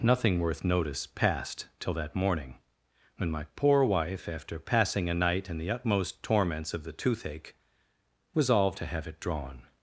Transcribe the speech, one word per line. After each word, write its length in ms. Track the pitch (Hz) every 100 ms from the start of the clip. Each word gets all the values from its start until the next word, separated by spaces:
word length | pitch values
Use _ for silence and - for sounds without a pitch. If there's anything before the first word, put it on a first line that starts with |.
Nothing 360 | 117 123 110 90
worth 240 | 85 80
notice 420 | 90 90 78 67
passed 600 | - - 107 76 - - - _
till 140 | -
that 220 | 82 76
morning, 400 | 92 95 82 65 62 _ _ _ _ _ -
when 120 | 85
my 160 | 78 76
poor 280 | - 143 143
wife, 440 | 127 92 80 92 -
after 300 | 80 - 80
passing 500 | - 117 101 104 87
a 60 |
night 340 | 87 87 90 92
in 120 | 80
the 100 | 82
utmost 540 | 123 117 101 90 -
torments 500 | - 107 90 78 80
of 120 | 80
the 60 | 73
toothache, 640 | - 131 113 78 78 - _ _ _ _ _ _ _ _
resolved 460 | 160 127 110 98 -
to 80 |
have 220 | 76 82 78
it 120 | 76
drawn. 440 | 90 78 67 67 - _